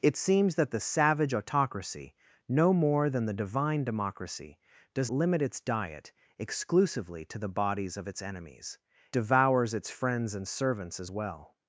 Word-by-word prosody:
It 150 - +4
seems 195 -2 +4
that 160 -6 +2
the 115 - -2
savage 150 +1 +3
autocracy, 105 - -2 0.3
no 160 +9 +5
more 150 -4 +3
than 125 -4 -1
the 105 - -2
divine 135 +9 -1
democracy, 100 - -5 0.4
does 135 -3 -1
limit 165 +4 +2
its 135 - -3
diet 105 - -5 0.3
exclusively 125 - 0
to - - -10
the 105 -1 -5
bodies 100 -1 -2
of 100 - -9
its 100 0 -7
enemies. 90 -5 -11 0.3
Devours 125 0 +4
its 110 - -4
friends 120 -4 -2
and 95 -1 -7
servants 105 -9 -2
as 90 0 -9
well. 95 -6 -8
120 Hz, 155 wpm, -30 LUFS, 100-145 Hz, 0.4 s, no